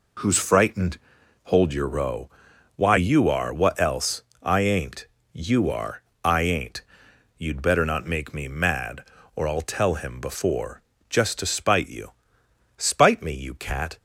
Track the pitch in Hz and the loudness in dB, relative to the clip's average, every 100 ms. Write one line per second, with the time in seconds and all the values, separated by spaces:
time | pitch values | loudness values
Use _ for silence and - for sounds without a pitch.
0 | _ - 107 92 - 95 110 - 90 - | _ -2 2 2 4 4 4 2 -2 -2
1 | _ _ _ _ - 92 87 71 71 73 | _ _ _ _ 2 4 4 2 -2 -2
2 | 65 60 65 - - _ _ - 98 101 | -2 -4 -10 -20 -20 _ _ 0 4 4
3 | 90 151 87 67 60 71 95 - 85 64 | 4 2 2 0 -2 0 0 2 -2 0
4 | - - _ _ - 95 101 98 69 - | -4 -6 _ _ -2 0 2 0 -4 -12
5 | - _ _ - 87 123 82 58 53 - | -18 _ _ -10 0 0 2 -2 -6 -10
6 | _ _ 85 82 85 82 60 - _ - | _ _ 0 2 2 -2 -4 -12 _ -20
7 | - _ _ _ 82 69 85 87 80 76 | -20 _ _ _ -6 -2 2 2 2 -2
8 | 67 80 73 73 69 71 87 69 58 - | -4 -6 -6 -10 -8 -2 -2 -2 -6 -12
9 | - - - - 76 76 - - 101 80 | -18 -20 -14 -4 -2 -2 -6 0 0 0
10 | 67 62 67 - 92 64 57 - _ _ | -6 -10 -10 -2 -2 -2 -6 -12 _ _
11 | _ - 110 - 98 - - 98 76 57 | _ 0 0 -2 -4 -2 0 0 0 -10
12 | 53 _ _ _ _ _ _ _ - - | -14 _ _ _ _ _ _ _ -4 6
13 | 170 226 82 67 65 64 - 69 82 - | 6 6 -6 -8 -10 -10 -6 -6 -6 -8